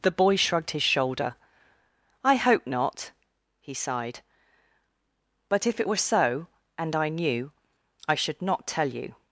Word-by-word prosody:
The 185 - +3
boy 185 +3 +4
shrugged 170 -3 +2
his 150 -3 -2
shoulder." 130 0 +1 0.9
I 275 +1 +6
hope 245 - +3
not," 125 -1 -3 0.5
he 140 - -13
sighed." 120 -3 -5 1.3
But 200 +3 +1
if 235 0 0
it 225 - 0
were 215 - 0
so, 140 -5 +2 0.3
and 160 -1 -4
I 155 0 +1
knew, 150 -5 -2 0.5
I 155 - +3
should 155 0 -2
not 185 0 -2
tell 155 -3 0
you. 125 - -10
155 Hz, 150 wpm, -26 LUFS, 135-190 Hz, 1.3 s, I